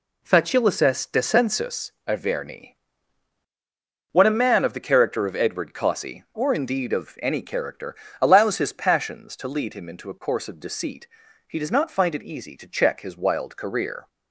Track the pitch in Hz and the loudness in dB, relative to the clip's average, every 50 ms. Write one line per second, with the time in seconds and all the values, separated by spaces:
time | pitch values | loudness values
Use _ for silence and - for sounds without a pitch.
0 | _ _ _ _ _ - - 170 165 - - 254 233 202 - - 156 135 127 - | _ _ _ _ _ 4 4 4 4 4 2 4 4 2 2 4 2 2 2 0
1 | - _ - 131 123 - - 240 247 214 - - 82 - - - - - _ _ | -8 _ -2 -2 0 4 2 2 2 2 -2 -4 -4 -6 -6 -10 -12 -12 _ _
2 | _ - 107 95 - 101 85 73 71 73 65 50 50 - _ _ _ _ _ _ | _ -4 -4 -2 -2 -2 -2 -2 -6 -10 -14 -18 -18 -20 _ _ _ _ _ _
3 | _ _ _ _ _ _ _ _ _ _ _ _ _ _ _ _ _ _ _ _ | _ _ _ _ _ _ _ _ _ _ _ _ _ _ _ _ _ _ _ _
4 | _ _ - 170 196 214 214 220 247 254 233 196 147 120 - - - - 139 127 | _ _ 4 4 6 6 4 2 2 2 2 2 2 0 -2 -6 0 4 6 6
5 | 117 110 - 117 104 98 90 90 117 113 95 90 85 78 _ - 117 95 80 - | 6 4 2 -2 -2 -2 0 0 0 0 0 -2 -8 -8 _ -2 0 0 0 -2
6 | - 67 64 - _ _ _ 214 254 294 240 160 135 117 131 135 127 113 104 95 | -8 -10 -12 -14 _ _ _ -2 0 0 0 0 -2 -2 -4 -4 -2 -2 -2 -4
7 | 80 - - - - 131 160 131 - - - 92 73 69 - _ 71 73 - - | -4 -6 -14 -8 -6 -4 -4 -4 -6 -4 -6 -6 -6 -6 -10 _ -12 -12 -12 -14
8 | - - - - 127 143 180 202 220 214 185 - 151 - - - - 190 175 147 | -20 -20 -4 -2 4 6 8 6 6 4 0 -2 -4 -4 -4 -2 0 2 2 2
9 | - - 76 57 55 - - - - 127 143 151 131 107 - 101 87 82 87 90 | 0 -6 -10 -12 -14 -18 -14 -10 -10 -6 -4 -4 -4 -4 -6 -8 -10 -10 -12 -10
10 | - 98 90 _ - - 131 110 - - 92 78 87 85 - - - 143 - - | -10 -12 -12 _ -4 -2 -2 -2 -4 -8 -12 -10 -10 -10 -8 -6 -6 -8 -8 -10
11 | - _ _ _ _ - _ _ _ _ - 160 147 151 202 269 320 - - 214 | -18 _ _ _ _ -20 _ _ _ _ -6 -6 -4 0 0 0 0 0 0 0
12 | 185 175 151 143 - 156 165 131 - 80 69 - - 92 - - 165 113 - - | 0 0 0 -6 -8 -10 -12 -12 -12 -14 -16 -18 -20 -12 -2 2 2 2 2 0
13 | - 95 85 87 90 95 85 78 65 65 - - - 98 107 123 98 64 50 50 | -10 -12 -8 -2 0 0 0 0 -4 -8 -10 -8 -8 -4 -2 -2 -4 -4 -6 -10
14 | - _ _ _ _ _ | -14 _ _ _ _ _